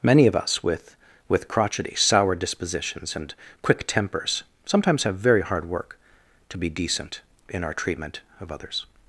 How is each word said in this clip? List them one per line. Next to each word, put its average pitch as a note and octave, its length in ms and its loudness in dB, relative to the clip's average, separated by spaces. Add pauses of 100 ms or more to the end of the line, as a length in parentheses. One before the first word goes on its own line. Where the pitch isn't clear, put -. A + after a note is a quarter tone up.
Many B2+ 240 8
of G2+ 80 4
us - 280 -2
with - 320 -4 (340)
with F#2+ 180 2
crotchety, - 480 -2
sour G2 400 4
dispositions F2 800 -6
and D#2 180 -8 (280)
quick - 260 2
tempers - 560 -2 (220)
sometimes G3 380 2
have F#2+ 140 0
very G#2+ 240 4
hard E2+ 280 -4
work - 280 -6 (500)
to - 100 -12
be E2+ 120 -2
decent - 520 -6 (260)
in F2+ 160 -6
our D#2 100 -6
treatment D2+ 480 -6 (180)
of F2 120 -12
others. - 340 -10 (220)